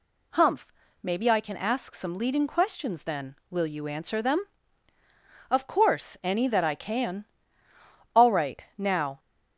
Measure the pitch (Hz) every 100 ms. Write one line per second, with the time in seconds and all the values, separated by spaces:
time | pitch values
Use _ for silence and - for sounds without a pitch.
0 | _ _ _ - 302 151 - _ _ _
1 | 185 175 233 220 - 202 202 262 - -
2 | 175 180 240 285 285 - 403 - 247 165
3 | - 143 135 139 _ 180 160 151 147 147
4 | 165 220 226 311 403 _ _ _ _ _
5 | _ _ _ - - 262 - - 427 156
6 | - - 180 202 254 214 160 147 - 226
7 | 226 190 208 _ _ _ _ _ - _
8 | _ 226 240 190 143 - - - 196 180
9 | 143 139 _ _ _